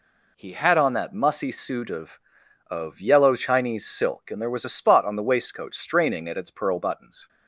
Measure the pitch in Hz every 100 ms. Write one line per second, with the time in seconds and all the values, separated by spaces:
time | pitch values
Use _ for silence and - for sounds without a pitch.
0 | _ _ _ _ 98 87 165 165 139 120
1 | 87 101 139 147 139 - - 123 110 82
2 | 80 - _ _ _ _ _ 85 80 78
3 | 101 143 139 123 - 127 127 110 - -
4 | 110 - - 104 117 120 123 - - 156
5 | 101 104 110 127 - - 76 - - 170
6 | 156 87 82 85 90 - 98 90 95 85
7 | _ - - _